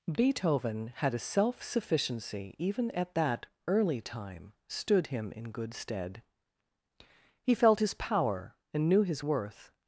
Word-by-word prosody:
Beethoven 150 Hz, -, +1 dB
had 130 Hz, +2 st, -1 dB
a 120 Hz, -, -2 dB
self 215 Hz, -, +1 dB
sufficiency, 120 Hz, -, -2 dB
even 205 Hz, -, -1 dB
at 180 Hz, 0 st, -3 dB
that 150 Hz, -7 st, 0 dB, 0.2 s
early 180 Hz, -, +2 dB
time, 100 Hz, -4 st, -11 dB
stood 200 Hz, -4 st, +2 dB
him 110 Hz, -7 st, -5 dB
in 115 Hz, +1 st, -10 dB
good 115 Hz, +1 st, -7 dB
stead. 95 Hz, -3 st, -7 dB, 1.2 s
He 250 Hz, -2 st, +5 dB
felt 225 Hz, -3 st, +7 dB
his 215 Hz, -3 st, +2 dB
power, 110 Hz, -, -1 dB, 0.2 s
and 155 Hz, +1 st, +2 dB
knew 195 Hz, +5 st, +7 dB
his 160 Hz, -7 st, -3 dB
worth. 135 Hz, -9 st, -3 dB
145 Hz, 140 wpm, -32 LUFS, -, 1.2 s, felt